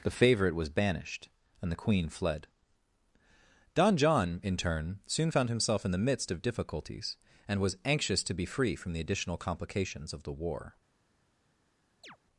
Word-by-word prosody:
The - - 0
favourite 105 -9 +6
was 80 -2 -2
banished, 95 -4 -2 0.3
and 85 - -3
the 85 - -5
Queen 95 -8 +2
fled. - - -3 1.3
Don 185 +5 +7
John, 115 - +4
in 95 -3 -1
turn, 85 +2 -2
soon 160 +1 +1
found 140 -6 +3
himself 110 -2 +2
in 95 - -1
the 90 - 0
midst 120 -1 +1
of 85 - -4
difficulties, - - -5 0.3
and 100 -1 0
was 95 -1 0
anxious 135 - +3
to - - -2
be - - -3
free - - 0
from 85 - -8
the 80 - -4
additional 90 0 -2
complications 95 +2 -5
of - - -12
the 75 - -7
war. 85 +4 -7
95 Hz, 160 wpm, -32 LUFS, 85-115 Hz, 1.3 s, Don